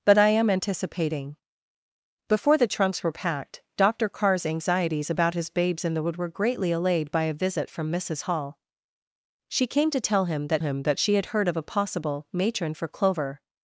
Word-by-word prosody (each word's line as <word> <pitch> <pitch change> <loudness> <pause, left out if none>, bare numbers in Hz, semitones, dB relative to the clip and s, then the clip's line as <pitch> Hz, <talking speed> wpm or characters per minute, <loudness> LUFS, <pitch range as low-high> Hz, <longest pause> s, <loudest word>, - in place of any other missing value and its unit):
But 205 0 +8
I 210 0 +8
am 220 +1 +4
anticipating. 170 -7 -2 0.9
Before 255 +9 +4
the 245 -5 +4
trunks 190 -2 0
were 165 - +1
packed, 155 -4 -5 0.2
Doctor 215 +2 +3
Carr's 190 -5 +1
anxieties 160 -1 -1
about 170 0 +2
his 170 -1 -3
"Babes 175 -1 0
in 165 - 0
the 160 - -1
Wood" 165 +1 -3
were 175 0 -3
greatly 200 +1 -1
allayed 170 -3 0
by 160 -1 +1
a 155 -1 -2
visit 185 +4 -2
from 155 -1 -5
Missus 170 -4 -3
Hall. 155 -5 -4 0.9
She 255 -2 +1
came 295 +5 +2
to 275 -3 0
tell 205 -4 +2
him 150 -4 -3
that 160 0 0
him 140 -3 -3
that 145 -1 +1
she 205 - +3
had 200 -2 +2
heard 210 -3 0
of 175 - +1
a 165 - -2
possible 160 -7 -3
"matron" 185 -3 -1
for 160 +1 -6
Clover. 155 -8 -1
175 Hz, 195 wpm, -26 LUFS, 160-200 Hz, 0.9 s, But